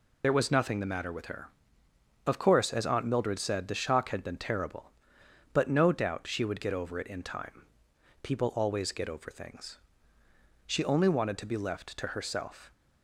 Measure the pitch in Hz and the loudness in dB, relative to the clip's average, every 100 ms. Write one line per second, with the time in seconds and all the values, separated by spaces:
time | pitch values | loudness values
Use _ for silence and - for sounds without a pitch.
0 | _ _ 135 139 123 135 123 104 98 92 | _ _ 2 2 4 2 2 -2 -2 -4
1 | 87 82 - - - _ _ _ _ _ | -6 -8 -10 -12 -12 _ _ _ _ _
2 | _ _ - 127 196 160 - 120 - 120 | _ _ -2 2 6 6 4 -2 2 0
3 | 120 120 107 98 - 101 92 101 - 127 | 2 0 0 -2 -2 -2 -2 -4 2 2
4 | - 101 92 87 - 104 80 - - _ | 2 -4 -4 -8 -2 -2 -2 -6 -16 _
5 | _ _ - - _ 143 135 139 170 165 | _ _ -20 -20 _ 0 4 4 4 4
6 | 101 82 - - 110 104 107 95 85 87 | -2 -2 -6 -2 -2 0 -2 -2 -4 -6
7 | - 95 - - - - - _ _ _ | -6 -10 -8 -8 -10 -16 -20 _ _ _
8 | _ _ - 131 123 - 107 101 92 - | _ _ -6 0 0 2 0 2 -2 -4
9 | 95 80 - - 82 - - - _ _ | -6 -8 -12 -14 -16 -14 -18 -18 _ _
10 | _ _ _ _ _ _ - - 139 147 | _ _ _ _ _ _ -4 -2 2 4
11 | 185 143 107 101 107 110 101 85 - - | 6 4 0 -2 -4 -4 -2 -6 -10 -8
12 | 101 - - 92 - - - _ _ _ | -6 -6 -4 -6 -6 -14 -20 _ _ _